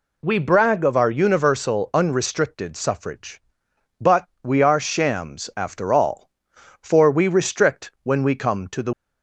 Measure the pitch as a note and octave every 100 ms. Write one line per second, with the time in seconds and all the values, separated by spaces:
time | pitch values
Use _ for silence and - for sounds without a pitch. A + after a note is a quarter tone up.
0 | _ _ D#3 G#3+ C#3 F#3 A#3 G#3 D3+ B2+
1 | A#2+ A#2+ G3+ F#3 D3 C3+ - G#2+ G2 D3+
2 | F3 B2+ A#2 - D3+ - F2+ D#2+ - G2+
3 | - C#2+ - - _ _ _ _ _ _
4 | A2+ F#3 - _ B2 C3+ C#3 D3+ - -
5 | D#3 G2 E2 C#2+ - - F#2 - F#2+ C3+
6 | E2 - _ _ _ _ - _ - D#3+
7 | D#3 C#3+ F#3 F3+ - - F3+ - - _
8 | B2 C#3 C3+ C3+ B2+ G2+ F#2+ - A#2+ A#2+
9 | _ _